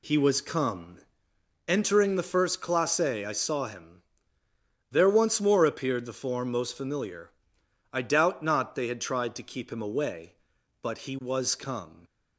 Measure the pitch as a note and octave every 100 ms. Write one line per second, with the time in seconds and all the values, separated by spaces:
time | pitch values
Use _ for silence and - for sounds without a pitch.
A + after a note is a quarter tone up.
0 | - D3+ C#3 C3+ - E3 C3 F#2 E2+ F2
1 | _ _ _ _ _ _ - F#3+ G3+ G#3
2 | G3+ F#3+ F#3+ F#3 F3+ - - E3+ D#3+ -
3 | D#3 A2 G2+ G#2 - D3+ A#2+ G2+ E2 F2+
4 | _ _ _ _ _ _ _ _ _ C#3
5 | F#3+ G#3+ A3 - G3+ G3+ D#3 - C3 B2
6 | A#2+ A2 C3 B2 B2 A#2+ A#2+ - C3+ C#3+
7 | A2 F2 E2+ _ _ _ _ _ _ C3
8 | A#2+ C#3+ E3+ F#3+ D#3 D3 B2 - A#2+ A#2+
9 | - B2+ A#2+ A#2 - C3 - A#2 G#2 A#2+
10 | C#3 F2 E2+ _ _ _ _ _ A#2 A2
11 | - C3+ B2 C3 A#2+ - C3 A#2+ D#2+ E2
12 | F2 _ _